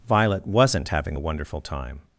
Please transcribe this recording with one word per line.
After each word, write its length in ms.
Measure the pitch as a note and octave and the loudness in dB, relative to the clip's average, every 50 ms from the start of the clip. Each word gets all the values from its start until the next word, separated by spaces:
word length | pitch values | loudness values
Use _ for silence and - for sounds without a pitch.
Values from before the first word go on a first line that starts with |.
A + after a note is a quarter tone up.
| - | 0
Violet 400 | - A2+ G#2+ A2 G#2+ F#2+ - - | 2 2 4 4 4 2 0 -2
wasn't 440 | G#2+ G2 A2+ C3 C3+ - F2+ D#2 | 0 4 4 4 4 4 -2 -2
having 300 | - E2+ D2+ D2 - D2+ | 0 -2 -2 -2 -2 -6
a 40 | C#2+ | -4
wonderful 420 | D2 D#2+ D#2 D2 D2 - - D2+ | -4 -4 -4 -4 -6 -8 -8 -10
time. 400 | - - D2+ C#2 C2 A#1+ C2 C#2 - _ _ | -8 -8 -8 -8 -8 -10 -12 -16 -18 _ _